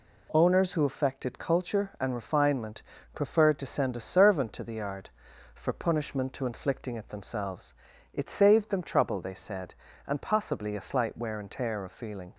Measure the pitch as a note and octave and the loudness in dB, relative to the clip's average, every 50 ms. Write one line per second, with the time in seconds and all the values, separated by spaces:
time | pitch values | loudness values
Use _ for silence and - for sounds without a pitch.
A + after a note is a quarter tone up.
0 | _ _ _ - - - - D#3 E3+ F3+ F3+ F#3 F#3+ F3+ - F3 D3 C3+ - - | _ _ _ -20 -14 0 2 4 4 6 6 4 2 2 2 0 0 0 0 0
1 | D3 C3+ - _ - B2+ - _ - - E3 F3+ F#3 - - G3+ G3+ G3 - _ | -2 -2 -2 _ -6 -6 -6 _ -2 0 0 0 2 0 0 0 -2 -2 -6 _
2 | B2+ C3 B2 A#2+ - - - D3 C#3+ C#3+ C#3+ B2+ A2 G#2+ G#2+ - - - - - | -4 -2 -2 -4 -4 0 2 2 4 4 2 0 -2 -6 -8 -12 -16 -16 -20 -20
3 | - - - - D3+ - - E3 D#3 D#3 D3 - C#3 - - - C#3 B2+ A#2 A#2+ | -20 -18 -4 -4 -4 0 4 4 6 6 4 2 -2 -2 0 0 0 0 0 -2
4 | - - - F3+ G3 G#3 F#3+ D#3+ B2 A2 - - A2 A#2 A2+ A2 G#2+ G2+ G2 G2 | -2 2 6 6 8 8 6 4 -2 -2 -4 -8 -6 -6 -6 -4 -4 -4 -6 -8
5 | - - _ _ - - - - - - - - - C3 A#2 - - F3 D#3+ D#3 | -10 -14 _ _ -20 -20 -20 -20 -20 -20 -20 -6 -6 -6 -4 -2 0 0 0 2
6 | C#3+ - - C3+ C3 C3 - - C3+ B2 A#2 - - D3 B2+ - - B2 A#2+ A2+ | 0 0 -2 -2 -2 -2 -4 -4 -4 -4 -4 -2 -2 -2 -2 -2 -4 -6 -6 -6
7 | G#2+ - - G#2 G2 - - G#2+ G2+ G2 F#2 F#2+ - - - _ - - - - | -8 -8 -10 -8 -6 -4 -4 -4 -4 -4 -6 -8 -10 -14 -14 _ -20 -20 -20 -20
8 | - _ - - C3+ - - - G3+ G3+ G#3+ A3 G#3 - - F#3 F3 - - D#3 | -20 _ -8 -6 -6 -4 2 4 6 6 6 6 4 0 -4 -4 -4 0 2 2
9 | B2 - A2 F#2+ E2 F#2+ G2 - - - G#2 E2 F#2 - - - - - - - | 2 2 -2 -4 -4 -6 -6 -4 -4 -4 -4 -8 -8 -10 -14 -20 -20 -20 -20 -18
10 | - - D3 D3 - - G#3+ G#3+ - - - - G#2 G#2+ G#2 G2+ - - - C3 | -6 -4 -4 -4 0 0 0 0 0 -2 -4 -2 -2 -4 -4 -2 -2 0 0 0
11 | A#2 A2 - - A#2 A2+ G#2+ G#2+ G2+ G2 - - B2+ A#2 A2 G#2 F#2+ F#2 - - | 0 0 -4 -6 -6 -4 -4 -6 -6 -8 -6 -4 -4 -2 -2 -4 -6 -8 -10 -10
12 | A#2+ G#2+ G#2 G2 F2+ F2+ - | -8 -8 -8 -8 -10 -10 -12